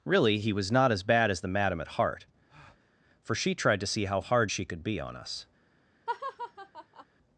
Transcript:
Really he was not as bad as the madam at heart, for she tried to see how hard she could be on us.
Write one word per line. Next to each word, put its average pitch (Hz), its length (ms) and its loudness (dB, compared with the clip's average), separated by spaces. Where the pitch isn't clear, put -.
Really 139 360 4
he 107 120 0
was 98 200 0
not 131 200 4
as 95 120 0
bad 117 260 4
as 95 120 -2
the 95 60 -6
madam 92 320 0
at 76 100 -8
heart, - 360 -2
for - 120 -4
she 185 200 0
tried 107 260 2
to 101 60 -2
see 107 200 -2
how 98 140 0
hard 113 320 0
she 95 160 -4
could 82 160 -10
be 101 180 -4
on 62 160 -10
us. - 300 -14